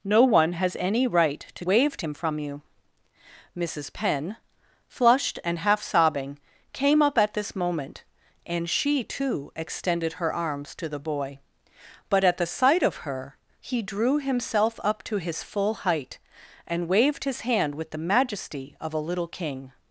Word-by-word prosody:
"No 215 +4 +6
one 175 -10 +5
has 180 +1 -1
any 215 +8 +1
right 165 - +2
to - - -10
waved 240 +10 +3
him 155 -2 -3
from 155 0 -3
you." 145 -1 -7 0.9
Missus 160 -5 -4
Penn, 160 +10 -2 0.5
flushed 245 +2 +4
and 170 0 -2
half 210 +4 +3
sobbing, 145 -5 +2 0.3
came 290 +2 +4
up 285 -5 +3
at 210 0 +4
this 210 -2 -4
moment, 175 -6 -3 0.4
and 170 0 -3
she, 285 - +2
too, 255 - -3
extended 165 0 -2
her 170 -2 -2
arms 145 -4 -4
to 165 - -5
the 145 -1 -6
boy. 140 -2 -4 0.7
But 195 -1 +3
at 180 -1 +5
the 175 - 0
sight 275 - +4
of - - +1
her 135 -1 -7 0.2
he 245 -3 -3
drew 220 +8 +1
himself 235 -5 0
up 210 +1 0
to 215 - -2
his 170 -3 -4
full 205 +1 -1
height 160 -11 -2 0.5
and 170 0 -2
waved 255 +10 +3
his 270 -3 -2
hand 220 - +1
with 160 +1 -7
the 155 +1 -6
majesty 190 - -1
of 160 0 -6
a 155 - 0
little 170 +2 -3
king. 135 -7 -7
175 Hz, 165 wpm, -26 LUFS, 155-220 Hz, 0.9 s, No